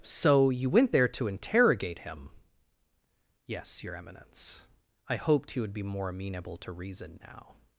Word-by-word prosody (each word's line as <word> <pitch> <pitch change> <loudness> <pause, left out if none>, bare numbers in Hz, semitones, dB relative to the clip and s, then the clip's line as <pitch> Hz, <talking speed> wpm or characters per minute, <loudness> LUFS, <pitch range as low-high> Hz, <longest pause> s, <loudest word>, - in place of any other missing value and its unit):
"So 140 -4 +5
you 130 0 -2
went 240 - +4
there 125 -1 +5
to 120 -3 -4
interrogate 105 - +2
him?" 75 -2 -13 1.2
"Yes, - - -1
Your - - -9
Eminence. - - -3 0.4
I - - -1
hoped 150 -4 0
he 130 - -4
would 105 -3 -6
be 105 - -7
more 100 -1 -6
amenable 90 -2 -9
to 90 - -11
reason 90 +2 -11
now." - - -20
100 Hz, 155 wpm, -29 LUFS, 90-135 Hz, 1.2 s, So